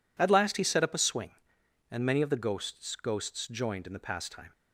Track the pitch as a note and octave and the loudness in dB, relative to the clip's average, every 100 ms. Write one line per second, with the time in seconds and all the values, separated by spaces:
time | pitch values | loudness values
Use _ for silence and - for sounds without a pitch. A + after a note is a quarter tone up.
0 | _ - F#3 G3 G3+ - F#3+ E3+ D#3+ E3 | _ 0 6 6 6 0 2 2 2 2
1 | - B2 F#2+ _ _ _ _ _ _ A#2+ | 0 0 -8 _ _ _ _ _ _ -2
2 | B2+ C#3 D3 C3+ A2 F#2+ - - - - | 2 2 2 0 0 -2 -6 -10 -12 -6
3 | - G#2 - - - A#2 A#2+ F#2+ F2 F#2+ | -2 -2 -4 -8 -10 -4 -4 -4 -8 -10
4 | - F2+ - - - _ _ | -6 -6 -6 -12 -20 _ _